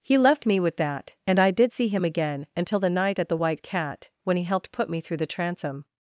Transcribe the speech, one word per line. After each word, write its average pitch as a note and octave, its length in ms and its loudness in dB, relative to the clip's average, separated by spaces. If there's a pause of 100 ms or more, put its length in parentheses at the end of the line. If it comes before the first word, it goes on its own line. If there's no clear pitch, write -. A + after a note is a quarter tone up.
He C4+ 160 2
left C4+ 280 4
me G3 140 2
with F3 180 0
that, D3 360 -4 (140)
and F#3+ 120 4
I F#3+ 120 4
did A3+ 220 4
see A#3+ 180 -2
him F#3+ 160 0
again D3+ 500 -4
until F#3 240 -2
the F#3 100 0
night F#3+ 300 -2
at E3+ 100 -2
the E3 80 0
White D#3+ 280 -2
Cat, D#3+ 460 -8 (140)
when F3+ 140 0
he F3 60 -2
helped F#3 280 -4
put - 180 -4
me E3 120 -4
through E3 160 -6
the D#3+ 80 -2
transom. E3 600 -6 (200)